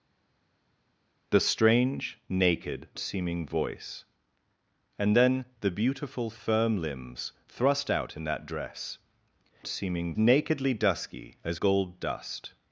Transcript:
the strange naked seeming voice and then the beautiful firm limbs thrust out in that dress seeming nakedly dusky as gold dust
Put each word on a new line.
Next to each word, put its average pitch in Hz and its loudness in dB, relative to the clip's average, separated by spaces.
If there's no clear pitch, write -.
the 98 6
strange 123 2
naked 87 2
seeming 87 -4
voice 73 -4
and 104 4
then 127 4
the 101 0
beautiful 117 -2
firm 110 0
limbs 64 -6
thrust 135 0
out 73 -2
in 80 -8
that 76 -4
dress 76 -8
seeming 87 -4
nakedly 135 2
dusky 85 -2
as 85 -4
gold 98 2
dust - -8